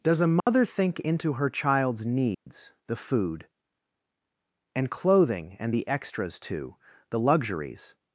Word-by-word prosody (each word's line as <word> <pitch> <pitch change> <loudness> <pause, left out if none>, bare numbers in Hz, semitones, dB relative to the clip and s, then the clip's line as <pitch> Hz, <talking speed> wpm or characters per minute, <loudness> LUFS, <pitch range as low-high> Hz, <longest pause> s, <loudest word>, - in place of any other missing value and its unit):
Does 165 0 +4
a 175 - +4
mother 240 +10 +4
think 185 -6 -1
into 160 -1 -1
her 140 +2 0
child's 130 -4 +1
needs, 120 -5 -3 0.2
the 115 - -3
food, 90 - -3 1.2
and 130 0 -1
clothing 115 - +3
and 115 +2 -2
the 115 - -1
extras 140 +1 -4
too, 65 - -8 0.3
the 115 - -2
luxuries? 115 - 0
130 Hz, 135 wpm, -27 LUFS, 115-165 Hz, 1.2 s, Does